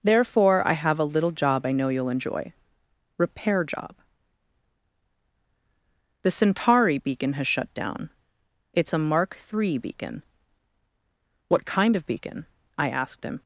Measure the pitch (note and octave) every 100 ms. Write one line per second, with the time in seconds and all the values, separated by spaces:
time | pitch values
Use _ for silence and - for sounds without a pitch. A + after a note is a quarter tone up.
0 | G3+ A3+ B3 A3+ G3 F#3+ - D#3+ D#3 D#3
1 | D3+ D#3 E3+ D#3+ C#3+ C3+ C3+ C3+ C3+ C3
2 | B2+ B2+ - - - _ _ _ _ _
3 | _ - F3 - G#3+ G3 D#3 - - -
4 | _ _ _ _ _ _ _ _ _ _
5 | _ _ _ _ _ _ _ _ _ _
6 | _ _ F#3+ - G3+ F#3+ - A#3+ G#3+ C#3+
7 | C#3 B2+ C3+ C#3 C3+ - - - G2+ -
8 | - _ _ _ _ _ _ - E3 E3
9 | D3+ D#3 F#3+ - - G#3+ G#3 C3+ - -
10 | C2 A#1 _ _ _ _ _ _ _ _
11 | _ _ _ _ _ E3+ - F#3+ A3 G3+
12 | - A#2 - - D#3+ _ _ - C#3+ C3
13 | C3 - C3+ C#3+